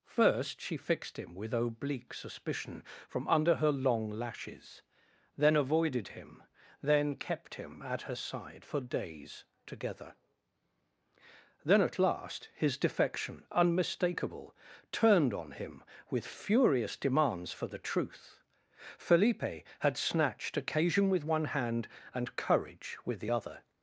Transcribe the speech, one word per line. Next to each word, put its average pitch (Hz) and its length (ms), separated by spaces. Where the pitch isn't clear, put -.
First 151 560
she - 180
fixed - 420
him 87 160
with 107 180
oblique 120 600
suspicion - 720
from 147 200
under 156 280
her 147 160
long 123 380
lashes, 107 720
then 151 180
avoided 143 540
him, - 340
then 147 340
kept - 400
him 76 260
at 127 220
her 127 120
side 80 500
for 143 160
days 87 640
together. 104 500
Then 190 180
at - 180
last 131 560
his 143 220
defection - 760
unmistakable 175 1040
turned 175 420
on 82 180
him 78 320
with 123 160
furious 170 720
demands 127 560
for - 140
the 95 120
truth. - 640
Felipe 170 680
had 139 140
snatched - 640
occasion 170 540
with 170 120
one 156 220
hand 117 420
and 123 200
courage - 680
with 110 140
the 107 120
other. 117 340